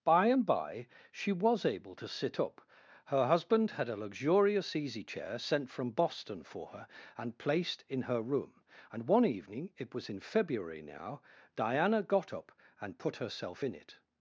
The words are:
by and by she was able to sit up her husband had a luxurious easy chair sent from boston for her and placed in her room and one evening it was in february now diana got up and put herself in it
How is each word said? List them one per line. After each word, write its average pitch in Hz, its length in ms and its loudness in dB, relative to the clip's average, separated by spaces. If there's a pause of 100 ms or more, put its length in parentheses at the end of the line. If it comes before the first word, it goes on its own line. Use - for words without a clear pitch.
by 175 240 8
and 247 180 6
by 101 420 0 (240)
she - 200 -2
was 208 320 2
able 95 320 -2
to 117 120 -10
sit - 320 -4
up - 220 -2 (440)
her 135 220 2
husband 208 440 4
had 123 180 -2
a 113 60 -4
luxurious 170 800 2
easy 127 280 -4
chair 85 340 -8
sent 143 320 0
from 123 220 -4
boston - 520 -2
for 82 240 -10
her - 200 -14 (300)
and 117 200 -6
placed 165 500 -2
in 131 160 -2
her 120 180 0
room 120 420 -4 (280)
and 113 160 -8
one 226 180 6
evening 113 520 -4
it 127 160 -10
was 120 160 -6
in 98 100 -6
february 101 640 -2
now 78 400 -12 (340)
diana 156 460 2
got 185 300 0
up 95 200 -10 (280)
and 101 200 -10
put - 200 -4
herself 101 480 -6
in 117 120 -4
it - 220 -18 (240)